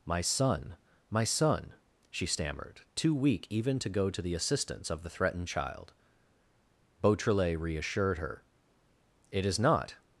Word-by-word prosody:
"My 85 0 -1
son, 130 +9 +1 0.3
my 110 +2 +2
son!" 155 +6 +2 0.3
she - - -3
stammered, - - -3
too 160 0 +3
weak 140 - +2
even 115 +6 0
to - - -3
go 95 0 +1
to 95 - -6
the 90 0 -3
assistance 95 - -1
of 80 0 -5
the 85 - -10
threatened 90 0 -1
child. - - -5 1.1
Beautrelet 100 -6 +3
reassured 85 +4 -1
her: 80 - -7 0.9
"It 95 0 -1
is 100 -3 +2
not - - +3
95 Hz, 140 wpm, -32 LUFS, 85-120 Hz, 1.1 s, too